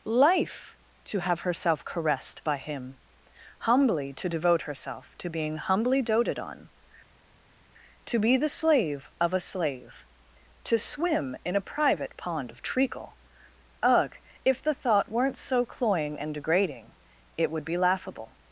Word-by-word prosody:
Life! 275 +11 +2 0.2
to 200 - -3
have 175 -1 -1
herself 170 -3 +2
caressed 160 -4 -2
by 150 -2 0
HIM; 135 -2 -9 0.6
humbly 225 - +2
to 180 - -4
devote 170 0 +2
herself 140 -2 -6
to 175 - -5
being 155 -2 -4
humbly 230 +11 +1
doted 230 -1 0
on; - - -11 1.4
to 235 - +1
be 230 +4 +4
the 305 +4 +1
slave 240 - +3
of 170 +2 +2
a 185 - +1
slave; 155 -9 -1 0.6
to 230 - +2
swim 295 - +2
in 180 - -3
a 200 -1 -1
private 295 -1 0
pond - - -5
of - - -17
treacle 260 0 -2 0.7
ugh! - - +3 0.3
If 265 0 +2
the 305 - +1
thought 220 -7 +1
weren't 250 +4 0
so 250 -2 +2
cloying 180 -12 -2
and 150 +1 -5
degrading, 150 - -1 0.5
it - - +1
would 160 -2 -5
be 165 +2 -2
laughable. 180 -11 -1
180 Hz, 145 wpm, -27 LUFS, 155-245 Hz, 1.4 s, be